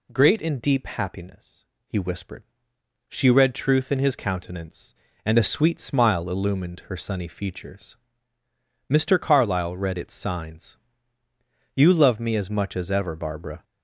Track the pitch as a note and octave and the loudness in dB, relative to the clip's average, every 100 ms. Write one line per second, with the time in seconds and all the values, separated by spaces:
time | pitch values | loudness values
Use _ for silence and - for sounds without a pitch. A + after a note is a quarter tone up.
0 | _ B2 D3 A3 D#3+ C3+ C#3+ C3+ - - | _ 2 4 4 -2 -2 0 0 -2 -6
1 | G2 - F2 - - _ _ _ _ G#2+ | -6 -6 -14 -18 -20 _ _ _ _ -4
2 | F#2 E2+ - - _ _ _ _ _ _ | -2 -6 -10 -16 _ _ _ _ _ _
3 | _ - C3 B2 C3 - - C3 - C3+ | _ 0 4 6 4 0 0 0 0 -2
4 | C#3 - G2+ F#2 - F2 D#2+ - - _ | -2 -2 -4 -4 -6 -10 -10 -16 -20 _
5 | _ _ G#2 A2+ G#2+ - D#3+ E3 - C3+ | _ _ 2 2 2 2 0 0 -4 2
6 | A#2 F2+ F2 F#2 G2 G2 F2 F2 - F2+ | 2 2 -2 -2 -2 -2 -6 -10 -10 -10
7 | - F#2 F2 - G2 - D2 - - - | -6 -6 -6 -6 -6 -6 -16 -16 -20 -20
8 | _ _ _ _ _ _ _ _ _ D3 | _ _ _ _ _ _ _ _ _ 0
9 | - - - C#3+ A2 F2+ E2+ F2+ F#2+ F2+ | 4 0 4 4 4 0 -2 -2 -2 -2
10 | - - G2+ F2 D#2+ E2 - _ _ _ | -6 -6 -4 -4 -6 -14 -20 _ _ _
11 | _ _ _ _ _ _ _ - D#3 F3 | _ _ _ _ _ _ _ 2 4 6
12 | C#3 A2 A#2 A2 F#2+ G#2 G2 F#2 F2 G2 | 4 4 -2 -2 -2 -2 -2 -4 -2 -2
13 | F2 D#2+ D#2+ D#2+ E2 D2 _ _ | -2 -6 -6 -6 -10 -12 _ _